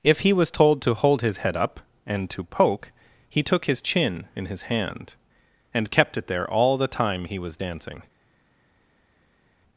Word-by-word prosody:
If 155 Hz, +1 st, +5 dB
he 195 Hz, +1 st, +5 dB
was 170 Hz, -4 st, +3 dB
told 150 Hz, -2 st, +5 dB
to 120 Hz, -, +2 dB
hold 140 Hz, +3 st, +3 dB
his 110 Hz, -5 st, -1 dB
head -, -, -2 dB
up -, -, -2 dB, 0.3 s
and 100 Hz, -3 st, -4 dB
to -, -, -6 dB
poke, -, -, +1 dB, 0.4 s
he 150 Hz, -, +1 dB
took 155 Hz, +3 st, +1 dB
his 140 Hz, -4 st, 0 dB
chin 95 Hz, -, 0 dB
in 95 Hz, -, -7 dB
his 95 Hz, -2 st, -8 dB
hand, 110 Hz, -7 st, -4 dB, 0.6 s
and 110 Hz, -3 st, -1 dB
kept -, -, +4 dB
it -, -, -6 dB
there -, -, -3 dB
all 125 Hz, +4 st, +3 dB
the 135 Hz, 0 st, +1 dB
time 100 Hz, -8 st, -2 dB
he 95 Hz, +3 st, -7 dB
was 85 Hz, -3 st, -9 dB
dancing. 85 Hz, -3 st, -9 dB
115 Hz, 180 wpm, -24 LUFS, 95-145 Hz, 0.6 s, If